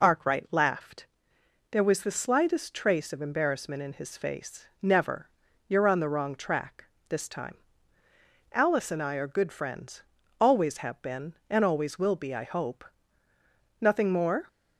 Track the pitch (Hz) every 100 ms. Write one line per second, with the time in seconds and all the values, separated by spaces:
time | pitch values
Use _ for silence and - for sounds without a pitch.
0 | 185 160 139 135 - 165 147 127 - -
1 | - _ _ _ _ _ _ 214 202 190
2 | 208 - - 262 339 330 - - 214 170
3 | - 139 147 151 151 135 - 143 139 139
4 | - - 147 139 - - - _ 196 185
5 | - - - _ _ _ _ 196 208 180
6 | 151 147 143 135 - 160 - - _ _
7 | _ 156 - - - - _ _ _ _
8 | _ _ _ _ _ 233 311 302 - 160
9 | 143 143 139 196 185 - 139 - 131 -
10 | _ _ _ _ 233 254 156 - 120 123
11 | 131 131 151 - _ 214 196 151 151 -
12 | 190 185 139 123 117 175 131 - - _
13 | _ _ _ _ _ _ _ _ 214 208
14 | 202 180 170 214 - _ _